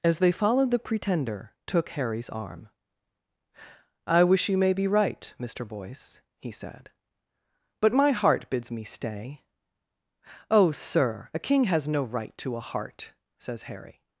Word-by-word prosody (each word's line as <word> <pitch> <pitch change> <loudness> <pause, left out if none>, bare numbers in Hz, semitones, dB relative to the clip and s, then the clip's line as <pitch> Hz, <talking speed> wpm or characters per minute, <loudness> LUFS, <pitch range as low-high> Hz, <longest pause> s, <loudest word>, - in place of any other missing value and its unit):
As 165 -1 +4
they 180 0 +5
followed 240 +8 +2
the 245 - +3
Pretender 155 - -3 0.2
took 170 -3 0
Harry's 120 -5 -4
arm. 110 -5 -10 1.4
"I 170 +1 +7
wish 185 +2 +4
you 195 - +2
may 190 0 +4
be 195 +1 0
right, 210 0 +1
Mister 120 0 -7
Boyce," 105 +3 -12 0.2
he - - -9
said. - - -13 0.9
"But 215 +1 +5
my 280 +2 +5
heart 210 -6 +2
bids 120 -2 -4
me 115 -1 -6
stay." 110 +5 -7 1.1
"Oh, 205 -6 +7
sir, 125 -5 -1
a - - -1
king 275 +7 +3
has 160 -7 +1
no 150 -1 +1
right 120 -4 -6
to 125 -3 -4
a 115 - -9
heart," - - -8 0.2
says - - -8
Harry. - - -13
160 Hz, 150 wpm, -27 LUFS, 120-195 Hz, 1.4 s, I